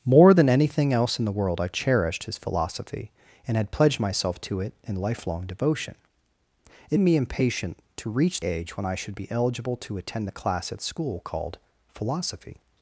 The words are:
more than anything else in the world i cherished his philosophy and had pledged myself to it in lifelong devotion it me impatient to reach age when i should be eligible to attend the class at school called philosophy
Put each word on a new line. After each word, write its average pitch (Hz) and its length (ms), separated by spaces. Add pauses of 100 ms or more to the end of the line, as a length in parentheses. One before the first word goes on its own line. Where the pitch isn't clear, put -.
more 160 280
than 156 160
anything 143 420
else 120 280
in 117 60
the 104 60
world 95 300
i 90 60
cherished 92 560
his - 160
philosophy - 720 (360)
and 117 80
had 110 140
pledged 151 300
myself 95 420
to 98 180
it 101 140 (100)
in 101 120
lifelong 92 500
devotion 131 480 (960)
it - 100
me 180 160
impatient 123 640 (200)
to - 140
reach 151 320
age 85 340
when 101 80
i 92 80
should 98 220
be 98 160
eligible 120 460
to 104 200
attend 104 300
the 95 60
class - 420
at - 80
school 123 400
called 80 380 (340)
philosophy - 680 (240)